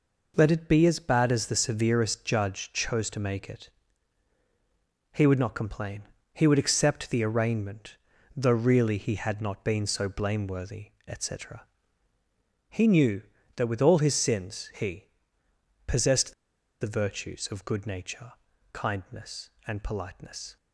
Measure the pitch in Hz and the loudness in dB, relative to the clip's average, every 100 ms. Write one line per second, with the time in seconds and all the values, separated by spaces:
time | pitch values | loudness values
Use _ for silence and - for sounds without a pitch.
0 | _ _ _ - 151 165 - 156 170 156 | _ _ _ 4 4 4 4 6 6 2
1 | - 123 120 123 - 117 - 110 113 117 | 0 2 2 0 0 -2 -2 0 2 2
2 | 110 - - 113 101 95 - - - 117 | 0 -2 -2 0 0 -4 -8 -6 -4 -4
3 | 107 107 101 98 - 101 - _ _ _ | -4 -4 -4 -6 -8 -16 -18 _ _ _
4 | _ _ _ _ _ _ _ _ _ _ | _ _ _ _ _ _ _ _ _ _
5 | _ - 147 135 113 - 107 - 104 98 | _ 2 4 4 0 -4 -8 -6 -10 -10
6 | - _ _ - 156 143 - - 147 - | -16 _ _ 2 4 4 2 2 0 0
7 | - 127 110 113 113 113 101 107 - - | -4 -2 0 0 0 -2 -6 -12 -18 -20
8 | _ _ _ - 127 117 120 127 113 104 | _ _ _ -2 2 4 4 4 4 0
9 | - 101 110 107 107 95 - 107 104 - | -2 -4 -4 -4 -6 -4 -2 -2 -2 -2
10 | 101 101 101 107 98 92 92 101 101 _ | -4 -2 -2 -2 -4 -8 -10 -14 -16 _
11 | - - - - - - _ _ _ _ | -14 -10 -8 -8 -12 -18 _ _ _ _
12 | _ _ _ _ _ _ _ - 226 175 | _ _ _ _ _ _ _ 2 4 6
13 | 127 98 - _ _ - 120 117 139 175 | 4 0 -10 _ _ -4 -2 4 6 6
14 | 147 135 - 104 92 - - - 104 82 | 4 2 0 -2 -4 -14 -16 -8 -8 -8
15 | _ _ _ _ _ _ _ _ - 120 | _ _ _ _ _ _ _ _ -4 0
16 | 135 127 - _ _ _ _ _ 110 107 | 2 0 -2 _ _ _ _ _ -6 -2
17 | 101 - - 87 - 98 - 107 104 92 | -4 -4 -12 -12 -10 -10 -6 -6 -4 -10
18 | - - 120 - _ _ _ - 113 98 | -10 -14 -16 -20 _ _ _ -6 -4 -4
19 | - 107 - - - _ - 104 - 104 | -8 -16 -14 -16 -18 _ -10 -8 -6 -6
20 | 90 - - - - _ _ | -8 -14 -18 -16 -16 _ _